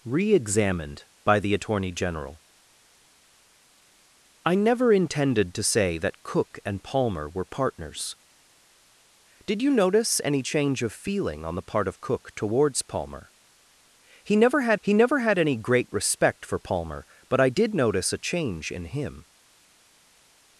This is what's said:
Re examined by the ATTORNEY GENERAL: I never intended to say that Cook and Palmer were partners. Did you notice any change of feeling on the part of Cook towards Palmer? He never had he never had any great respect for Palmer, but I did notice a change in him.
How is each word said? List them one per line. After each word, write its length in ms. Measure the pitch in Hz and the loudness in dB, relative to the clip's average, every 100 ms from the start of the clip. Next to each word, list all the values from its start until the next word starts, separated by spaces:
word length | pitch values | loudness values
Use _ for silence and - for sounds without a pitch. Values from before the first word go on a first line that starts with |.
Re 300 | 113 143 208 | -2 -2 4
examined 720 | 196 110 104 101 90 73 71 - _ | 2 4 2 2 0 -6 -14 -20 _
by 160 | - 104 | 2 2
the 140 | 98 | 2
ATTORNEY 380 | 101 - 104 95 | -2 0 -2 -2
GENERAL: 500 | 87 92 82 69 78 _ _ _ _ _ _ _ _ _ _ _ _ _ _ _ _ _ _ _ _ | -2 -4 -4 -8 -12 _ _ _ _ _ _ _ _ _ _ _ _ _ _ _ _ _ _ _ _
I 120 | 160 | 0
never 360 | 185 214 240 247 | 2 2 2 4
intended 640 | 202 170 147 139 113 90 | 4 2 0 2 2 0
to 100 | 98 | -2
say 360 | - 117 95 82 | 0 2 0 0
that 240 | 92 - | -4 -6
Cook 360 | - 170 - - | -4 -2 -2 -6
and 180 | - 98 | -8 -8
Palmer 460 | - 135 123 85 76 | -4 -2 0 -2 -6
were 160 | 92 | -8
partners. 720 | 90 - 131 - 76 - - - _ _ _ _ _ _ _ _ _ _ _ _ | -8 -4 -4 -4 -14 -10 -10 -12 _ _ _ _ _ _ _ _ _ _ _ _
Did 160 | - 208 | -6 -2
you 80 | 269 | 2
notice 500 | 262 185 214 233 - | 2 4 4 2 -2
any 180 | 139 143 | 0 0
change 440 | 123 156 143 131 | 0 0 0 0
of 100 | 117 | -4
feeling 520 | - - 196 120 76 | -4 -4 -2 -2 -4
on 100 | 80 | -6
the 140 | 87 - | -6 -2
part 200 | 107 95 | -2 -2
of 100 | - | -4
Cook 340 | - 117 - | -4 -4 -4
towards 460 | - 107 117 147 - | -8 -2 2 2 0
Palmer? 520 | - 92 71 69 - _ _ _ _ _ _ _ _ - | -6 -8 -8 -12 -18 _ _ _ _ _ _ _ _ -20
He 140 | - 214 | 0 4
never 240 | 240 302 | 4 4
had 180 | 240 208 | 2 0
he 140 | - | 2
never 240 | 208 247 294 | 4 4 4
had 180 | 226 190 | 2 2
any 200 | 156 117 | 2 0
great 320 | 110 123 - | 2 2 2
respect 520 | 101 - - 151 - | -4 -2 2 2 0
for 160 | - 90 | -8 -8
Palmer, 460 | - 92 80 71 - - _ | -2 -4 -4 -10 -14 -20 _
but 100 | 127 | 2
I 120 | 131 | 2
did 240 | 123 226 | 2 0
notice 360 | 202 120 98 - | 2 2 2 -2
a 140 | 98 | -4
change 460 | - 175 143 82 - | -4 -4 -4 -6 -8
in 160 | 85 82 | -10 -8
him. 400 | 135 113 65 - _ _ _ _ _ _ _ _ _ _ _ _ | -8 -8 -10 -20 _ _ _ _ _ _ _ _ _ _ _ _